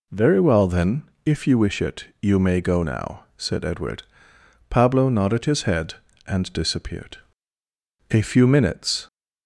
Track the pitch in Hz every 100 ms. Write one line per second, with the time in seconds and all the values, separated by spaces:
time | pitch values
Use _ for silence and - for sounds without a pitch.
0 | _ 98 120 190 175 107 95 87 87 139
1 | - _ - 151 - 123 104 - 76 -
2 | - _ 101 98 92 90 87 87 80 60
3 | 50 - _ _ - - 85 87 69 57
4 | - _ _ _ _ _ _ 127 123 131
5 | 131 113 98 113 - 147 - 85 80 -
6 | _ _ - 95 92 - 82 90 - 85
7 | - - _ _ _ _ _ _ _ _
8 | _ 110 - 123 123 143 95 - - -
9 | - _ _ _